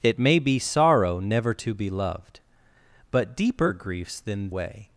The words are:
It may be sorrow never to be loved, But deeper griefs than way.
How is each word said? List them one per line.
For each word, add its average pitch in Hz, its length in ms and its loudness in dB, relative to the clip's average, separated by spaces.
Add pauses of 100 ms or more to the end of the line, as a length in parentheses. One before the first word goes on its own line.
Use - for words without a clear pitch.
It 117 140 2
may 139 220 4
be 135 180 2
sorrow 120 600 2
never 113 360 0
to 113 200 -6
be 98 160 -4
loved, 95 480 -6 (720)
But 120 260 -2
deeper 202 340 0
griefs 87 480 -10
than 101 320 -6
way. 92 460 -8